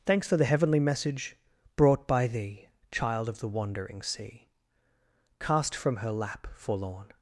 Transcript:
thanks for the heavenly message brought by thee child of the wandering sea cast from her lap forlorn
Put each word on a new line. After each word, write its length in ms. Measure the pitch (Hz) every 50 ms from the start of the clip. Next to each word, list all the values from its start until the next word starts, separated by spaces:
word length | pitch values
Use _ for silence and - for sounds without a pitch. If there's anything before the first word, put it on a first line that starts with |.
| _
thanks 240 | - 196 202 -
for 120 | - 185 160
the 80 | 147
heavenly 340 | 123 147 147 170 156 151 147
message 580 | 143 147 139 - - 147 139 131 - - - _ _ _ _ _ _ _ _
brought 300 | - 147 143 139 135 -
by 220 | - 131 123 127 120
thee 400 | 117 117 101 101 104 - - _ _ _ _ _
child 360 | - - - 113 113 110 113 117
of 120 | 107 -
the 80 | - 107
wandering 560 | 104 110 104 101 101 98 95 95 98 98 -
sea 420 | - - - 104 104 113 - _ _ _ _ _ _ _ _ _ _ _ _ _ _ _ _ _ _ _ _
cast 340 | - - 151 156 143 - -
from 240 | - - 143 123 101
her 140 | 107 113
lap 340 | 107 110 107 98 - - - - -
forlorn 540 | - - - 107 95 98 92 92 92 101 104 - _